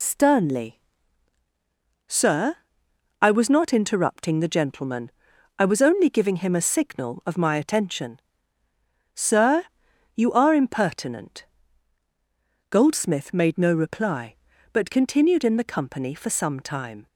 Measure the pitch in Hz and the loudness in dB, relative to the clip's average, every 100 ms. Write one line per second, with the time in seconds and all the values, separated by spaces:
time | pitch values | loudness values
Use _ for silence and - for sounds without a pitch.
0 | - - 285 277 160 131 113 _ _ _ | -8 2 4 4 2 -2 -6 _ _ _
1 | _ _ _ _ _ _ _ _ _ _ | _ _ _ _ _ _ _ _ _ _
2 | _ - 226 151 233 339 _ _ _ _ | _ 0 2 2 -2 -6 _ _ _ _
3 | _ _ 208 214 233 294 339 233 202 202 | _ _ 2 4 2 2 2 0 0 0
4 | 165 - - 160 165 170 143 - 135 123 | -2 -2 -4 -2 0 0 -2 -4 -8 -8
5 | 120 _ _ _ _ - 196 202 277 392 | -10 _ _ _ _ -2 0 4 2 4
6 | 330 - 202 180 185 180 - - - - | 2 2 -2 -2 -2 -2 0 -2 -4 -6
7 | 123 - - 175 165 151 139 214 190 - | -10 -8 -6 -2 0 -2 -2 -2 -2 -8
8 | 127 117 _ _ _ _ _ _ _ _ | -10 -12 _ _ _ _ _ _ _ _
9 | _ - - 214 233 311 359 _ _ _ | _ -8 0 4 4 2 -2 _ _ _
10 | _ - 240 240 294 302 262 - 185 - | _ -2 2 4 4 4 2 0 -2 -2
11 | 131 117 - - _ _ _ _ _ _ | -10 -10 -14 -20 _ _ _ _ _ _
12 | _ _ _ _ _ _ _ 196 294 - | _ _ _ _ _ _ _ 4 4 2
13 | - 143 - 175 165 160 175 165 160 - | -2 -4 -2 0 0 2 0 0 -2 -4
14 | 214 139 113 _ _ _ _ 220 202 262 | -4 -4 -8 _ _ _ _ -4 0 0
15 | 262 285 311 349 233 226 240 - 135 139 | 0 2 2 2 0 -2 -4 -6 -8 -8
16 | 131 151 233 - 160 135 - 143 123 107 | -8 -8 -8 -4 -4 -6 -8 -10 -10 -16
17 | 107 | -20